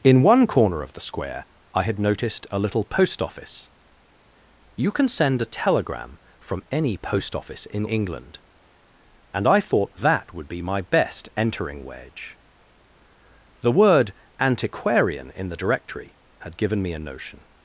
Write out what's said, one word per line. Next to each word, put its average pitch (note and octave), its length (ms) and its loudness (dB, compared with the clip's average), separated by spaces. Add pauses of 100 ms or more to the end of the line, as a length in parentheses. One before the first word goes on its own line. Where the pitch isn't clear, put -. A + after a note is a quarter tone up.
In C3 200 8
one A#3 240 6
corner F#2 340 4
of C#2 120 -10
the - 140 -10
square C#2 380 -8 (300)
I F#2+ 80 2
had G2+ 160 -2
noticed G#2 540 -2
a G2 60 -2
little G#2 260 -2
post - 360 0
office. - 520 -10 (1040)
You E3 160 0
can C4+ 160 2
send C3 340 2
a - 100 -4
telegram D#2+ 680 -2 (200)
from F#2+ 320 -6
any C3+ 260 0
post - 380 -4
office - 320 -10
in G#2 180 -4
England, F#2 540 -4 (960)
and G2+ 100 0
I E3+ 140 6
thought G#2+ 460 -2
that D3 320 0
would D2+ 120 -10
be F2 140 -8
my F#2+ 220 -2
best - 520 -2
entering D#2+ 520 -4
wedge. B1+ 520 -16 (1200)
The A#2+ 100 4
word D#3 400 6 (260)
"antiquarian" A#2 960 0
in F#2+ 140 -8
the E2+ 140 -8
directory - 540 -4 (240)
had E2 180 -14
given G#2 240 0
me F2+ 100 -2
a D#2 60 -6
notion. C#2+ 480 -12 (180)